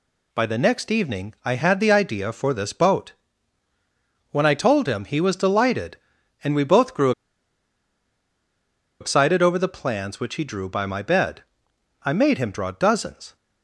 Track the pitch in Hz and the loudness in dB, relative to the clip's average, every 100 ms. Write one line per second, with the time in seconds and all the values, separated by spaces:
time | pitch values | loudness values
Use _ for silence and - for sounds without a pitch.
0 | _ _ _ - 110 113 180 247 - 220 | _ _ _ -4 -2 0 0 -2 -4 -4
1 | 160 98 101 _ 123 123 170 190 214 208 | -2 -6 -8 _ -6 0 0 2 4 2
2 | 196 101 98 - 135 117 101 - 180 190 | 2 -4 -6 -4 -2 -2 -6 0 2 2
3 | - _ _ _ _ _ _ _ _ _ | -4 _ _ _ _ _ _ _ _ _
4 | _ _ _ 147 151 143 220 294 190 104 | _ _ _ 0 2 2 4 2 2 -4
5 | 98 147 185 185 190 202 247 127 85 - | -2 -2 0 0 2 2 2 0 -6 -14
6 | _ _ _ _ 143 147 139 196 254 - | _ _ _ _ -2 0 4 4 4 0
7 | 135 120 _ _ _ _ _ _ _ _ | 0 0 _ _ _ _ _ _ _ _
8 | _ _ _ _ _ _ _ _ _ _ | _ _ _ _ _ _ _ _ _ _
9 | - 147 143 180 175 175 180 - 139 104 | -2 2 2 4 2 2 -4 -4 -6 -4
10 | 98 - 120 - 151 101 95 101 98 98 | -6 -8 -8 -6 -8 -6 -6 -4 -4 -6
11 | 101 185 92 - _ _ _ _ _ _ | 0 0 0 -6 _ _ _ _ _ _
12 | 143 170 294 240 117 95 92 92 196 226 | -4 0 2 2 -2 -4 -6 0 0 0
13 | - - - _ _ _ | -6 -14 -20 _ _ _